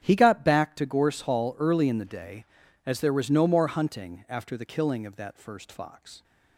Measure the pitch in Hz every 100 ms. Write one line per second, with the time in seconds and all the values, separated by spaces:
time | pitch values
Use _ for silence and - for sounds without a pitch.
0 | - 196 233 214 - 151 151 - 139 139
1 | 147 - - 120 117 131 156 170 143 113
2 | 101 101 87 101 - _ _ _ - 127
3 | 151 139 123 151 170 170 156 165 151 -
4 | 92 87 - 123 - 120 117 - 156 123
5 | 104 98 101 - - 101 - - 82 -
6 | - - _ _ _